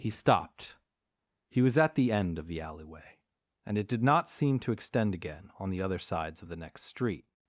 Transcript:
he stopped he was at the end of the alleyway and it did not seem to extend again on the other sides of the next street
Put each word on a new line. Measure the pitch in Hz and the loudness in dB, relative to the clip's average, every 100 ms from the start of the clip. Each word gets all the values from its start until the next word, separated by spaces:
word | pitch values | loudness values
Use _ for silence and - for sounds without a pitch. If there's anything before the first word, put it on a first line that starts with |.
he | 117 | -2
stopped | - - 104 76 - - - _ _ _ _ _ _ _ | 0 4 4 2 -16 -18 -20 _ _ _ _ _ _ _
he | 127 | 4
was | 127 127 | 4 6
at | 156 | 4
the | - 123 | 4 2
end | 104 90 80 | 2 2 -2
of | 80 | -6
the | 80 | -8
alleyway | 80 78 78 78 - _ _ _ _ _ | -8 -12 -16 -18 -20 _ _ _ _ _
and | - 104 | -4 -2
it | 104 | 0
did | 120 | 2
not | 127 156 - | 4 4 2
seem | - 143 135 | 0 2 2
to | - | 0
extend | 110 - 123 107 | -4 -2 0 0
again | 90 85 76 98 - | -2 -6 -10 -16 -8
on | 98 | -4
the | 92 | -2
other | 95 90 | -2 -2
sides | - 85 80 - | -2 -4 -4 -8
of | 82 | -12
the | 82 | -10
next | 78 - | -10 -10
street | - - 123 82 _ _ | -10 -2 -2 -2 _ _